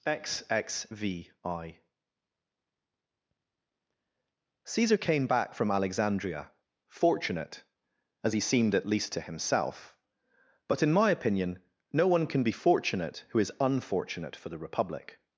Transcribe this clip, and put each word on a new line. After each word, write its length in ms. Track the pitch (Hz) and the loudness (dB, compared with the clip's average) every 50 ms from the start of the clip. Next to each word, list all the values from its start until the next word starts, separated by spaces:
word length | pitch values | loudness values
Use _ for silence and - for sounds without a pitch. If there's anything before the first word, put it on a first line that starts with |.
| _ | _
X 400 | 151 151 - - - - - - - | -2 -4 -4 -4 -8 -8 -10 -4 -2
X 380 | 113 110 - - - - - - | -2 -2 -2 -4 -8 -10 -8 -10
V 420 | 113 101 107 101 90 85 85 - _ _ | -8 -4 -4 -4 -4 -4 -8 -14 _ _
I. 360 | _ 90 85 85 82 82 82 _ _ _ _ _ _ _ _ _ _ _ _ _ _ _ _ _ _ _ _ _ _ _ _ _ _ _ _ _ _ _ _ _ _ _ _ _ _ _ _ _ _ _ _ _ _ _ _ _ _ _ _ _ _ _ _ _ | _ -6 -6 -6 -8 -12 -16 _ _ _ _ _ _ _ _ _ _ _ _ _ _ _ _ _ _ _ _ _ _ _ _ _ _ _ _ _ _ _ _ _ _ _ _ _ _ _ _ _ _ _ _ _ _ _ _ _ _ _ _ _ _ _ _ _
Caesar 340 | _ - - 220 233 220 226 | _ -6 0 0 4 4 2
came 300 | 196 - - 160 147 135 | 2 2 0 2 2 2
back 280 | 120 127 120 110 - - | 2 2 0 0 -2 -2
from 180 | - 117 104 | -2 0 2
Alexandria, 800 | 98 98 98 95 92 110 107 104 101 95 - 95 80 73 73 - _ _ _ _ _ _ _ | 2 2 0 0 0 0 0 2 0 0 -2 -4 -6 -6 -10 -12 _ _ _ _ _ _ _
fortunate, 800 | _ - - - 170 - - - - 98 82 76 - - - _ _ _ _ _ _ _ _ _ _ _ _ | _ -2 2 2 2 2 2 -2 -4 -4 -4 -6 -8 -12 -20 _ _ _ _ _ _ _ _ _ _ _ _
as 100 | - 113 | -2 0
he 60 | 107 107 | 0 0
seemed 360 | - - - 123 117 107 98 | 0 2 2 4 4 4 2
at 120 | 92 - | 2 2
least 240 | 98 107 104 - - | 0 -2 -2 -2 -4
to 100 | - - | -6 -8
himself; 760 | 80 - 82 80 - - 135 110 76 65 - - - - _ _ _ _ _ _ _ _ _ _ _ _ _ _ _ - | -8 -8 -10 -8 -2 0 0 0 0 -2 -6 -10 -20 -20 _ _ _ _ _ _ _ _ _ _ _ _ _ _ _ -2
but 140 | - - | 0 2
in 100 | 165 151 | 4 4
my 180 | 160 196 220 214 | 4 4 4 4
opinion 480 | 175 - - 113 101 95 92 90 90 - _ _ _ _ _ _ | 2 2 0 0 0 2 0 -2 -4 -8 _ _ _ _ _ _
no 160 | - 147 175 | 0 2 4
one 200 | 190 175 170 160 | 4 4 2 2
can 180 | 151 - 139 123 | 2 0 2 2
be 80 | 113 | 2
fortunate 720 | 104 - - 170 175 - - - - 95 85 78 - - - _ | -2 2 4 4 4 4 2 -2 -2 -2 -4 -6 -8 -12 -18 _
who 80 | - 113 | 2 2
is 120 | 101 - - - | 2 2 0 -2
unfortunate 760 | 139 131 135 127 - - 101 90 - - - 87 80 67 - | 0 0 0 0 -2 -2 -2 -2 -2 -4 -8 -10 -10 -10 -12
for 120 | - - 85 | -14 -12 -12
the 100 | 82 78 | -10 -10
republic. 600 | 80 - - - 107 87 80 69 - - - _ _ _ _ | -12 -6 -4 -4 -2 -2 -4 -10 -10 -16 -20 _ _ _ _